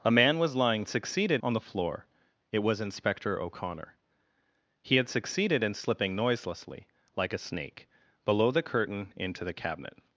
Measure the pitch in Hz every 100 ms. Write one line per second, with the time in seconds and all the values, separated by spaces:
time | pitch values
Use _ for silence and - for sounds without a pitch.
0 | 113 120 127 160 165 131 123 110 104 123
1 | - - 202 139 123 113 - 98 87 -
2 | - _ _ _ _ 107 107 107 104 -
3 | 107 95 104 95 87 - 92 80 - _
4 | _ _ _ _ _ _ _ _ - 131
5 | 123 123 - - 208 143 107 104 - 110
6 | 98 95 120 120 92 82 - - - _
7 | _ - 92 90 - 85 71 - - _
8 | _ _ - 104 117 143 160 120 104 101
9 | 95 - 92 87 90 - 87 80 - -
10 | _